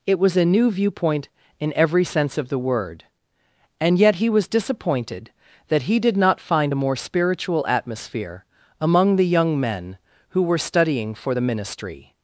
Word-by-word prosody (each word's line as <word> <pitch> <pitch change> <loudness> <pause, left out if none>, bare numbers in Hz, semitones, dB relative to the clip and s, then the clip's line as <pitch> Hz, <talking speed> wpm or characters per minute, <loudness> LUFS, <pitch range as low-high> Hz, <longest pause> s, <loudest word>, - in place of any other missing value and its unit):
It 195 -2 +2
was 190 -1 +3
a 180 -2 +4
new 220 +8 +4
viewpoint 175 -7 -2 0.3
in 150 0 -3
every 165 +3 +3
sense 150 -5 -2
of 140 -5 -4
the 135 - -2
word. 115 -10 -4 0.7
And 170 +3 +3
yet 210 -1 +6
he 225 +6 0
was 215 -4 +2
disappointed 205 - -3 0.4
that 150 -1 +1
he 225 +3 +1
did 235 -3 +1
not 190 -1 +4
find 150 -4 0
a - - -1
more 135 -1 -1
spiritual 175 +2 -2
atmosphere 110 -6 -5 0.3
among 175 +5 +4
the 190 -1 +3
young 165 -4 +2
men 95 -7 -5 0.3
who 185 - 0
were 170 -1 +1
studying 145 -10 0
for 125 +3 -4
the 125 - -2
ministry. 110 -5 -6
160 Hz, 170 wpm, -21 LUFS, 125-185 Hz, 0.7 s, yet